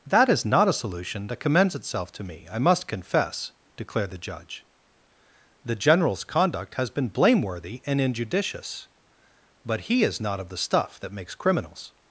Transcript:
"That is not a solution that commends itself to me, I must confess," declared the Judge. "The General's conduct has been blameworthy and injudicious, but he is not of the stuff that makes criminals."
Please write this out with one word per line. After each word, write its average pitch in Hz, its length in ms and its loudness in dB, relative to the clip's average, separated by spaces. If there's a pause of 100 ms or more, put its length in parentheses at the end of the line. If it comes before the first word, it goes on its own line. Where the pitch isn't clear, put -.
"That 247 240 4
is 156 140 2
not 143 240 4
a 175 60 2
solution 98 540 -6
that 117 120 -6
commends 175 360 4
itself 104 380 -6
to - 100 -10
me, 87 280 -12
I 107 60 -6
must 170 300 2
confess," 98 640 -2 (260)
declared 101 340 -4
the 95 60 -10
Judge. 85 480 -12 (960)
"The 117 120 -4
General's 143 480 2
conduct 151 520 0
has 127 140 -2
been 131 200 -2
blameworthy 113 760 2
and 139 160 0
injudicious, 127 840 -4 (760)
but 113 180 -2
he 240 220 2
is 110 160 0
not 101 200 -2
of 92 100 -8
the 92 80 -10
stuff - 420 0
that 95 140 -8
makes 98 220 -10
criminals." - 580 -2 (160)